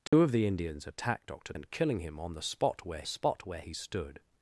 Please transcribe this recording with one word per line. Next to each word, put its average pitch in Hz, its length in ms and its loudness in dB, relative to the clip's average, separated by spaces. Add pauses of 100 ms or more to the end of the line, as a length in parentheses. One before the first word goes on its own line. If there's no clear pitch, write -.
Two 156 180 8
of 160 100 6
the 113 160 4
Indians 85 400 -2
attacked - 400 -2
Doctor - 260 -10
And - 200 -10
killing 143 280 0
him 78 200 -6
on 82 160 -6
the 78 60 -8
spot - 440 0
where 80 200 -6
spot - 420 -2
where 85 140 -6
he 80 140 -10
stood. 71 440 -6 (220)